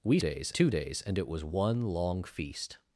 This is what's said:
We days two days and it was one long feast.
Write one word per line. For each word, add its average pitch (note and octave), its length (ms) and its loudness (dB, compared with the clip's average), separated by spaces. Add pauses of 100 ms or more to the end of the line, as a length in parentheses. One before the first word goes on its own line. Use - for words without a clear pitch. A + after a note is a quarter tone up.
We C3 160 6
days C#2+ 360 -2
two E3+ 160 6
days C#2+ 340 -2
and G2 140 -2
it F#2 100 0
was D#2+ 160 -4
one G2 380 0
long F2+ 420 0
feast. - 540 -8 (200)